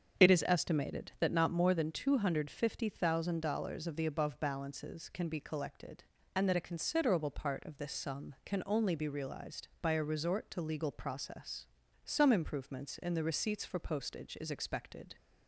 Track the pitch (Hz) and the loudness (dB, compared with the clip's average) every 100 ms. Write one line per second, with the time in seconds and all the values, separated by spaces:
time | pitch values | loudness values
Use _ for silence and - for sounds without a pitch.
0 | _ - 180 180 - 180 - 151 - - | _ 6 8 8 6 2 4 0 0 -4
1 | - - - 160 165 170 180 175 156 - | -8 -2 2 4 4 4 4 4 0 -2
2 | 277 277 196 156 147 - 226 - 220 - | 0 2 2 2 -2 -2 -2 0 -4 0
3 | 170 165 165 165 160 143 - 143 160 151 | 0 2 0 -2 -2 -2 -4 -4 -6 -2
4 | 160 151 151 - 147 139 139 - - 165 | -2 0 -2 0 -2 -2 -6 -8 -10 -10
5 | - - 170 156 - 151 143 - - - | -10 -4 -2 -4 -4 -4 -4 -8 -14 -14
6 | _ _ _ 196 196 180 - 170 - 320 | _ _ _ 0 2 2 -2 -6 -2 0
7 | 277 170 147 - 143 135 - 147 139 - | 2 2 0 -2 -4 -4 -8 -10 -8 -6
8 | 143 135 147 - - 196 - 214 214 160 | -6 -6 -8 -12 -4 -4 0 2 2 2
9 | 151 143 135 - - - - - 165 160 | 0 -2 -4 -6 -10 -12 -14 -4 0 0
10 | 151 156 165 196 - - 160 156 151 - | 0 0 0 0 -2 -4 -2 0 -2 -2
11 | 143 131 - - - - - _ _ _ | -6 -6 -8 -10 -10 -12 -12 _ _ _
12 | - - 285 208 156 143 - 131 143 - | -6 6 6 6 2 -4 -4 -8 -8 -6
13 | 175 170 156 156 220 208 - 175 - 147 | -2 0 0 0 -2 -4 -4 -6 -2 -4
14 | - - 131 - 156 147 - 127 - - | -4 -8 -12 -8 -6 -6 -4 -6 -6 -12
15 | 175 - _ _ | -12 -16 _ _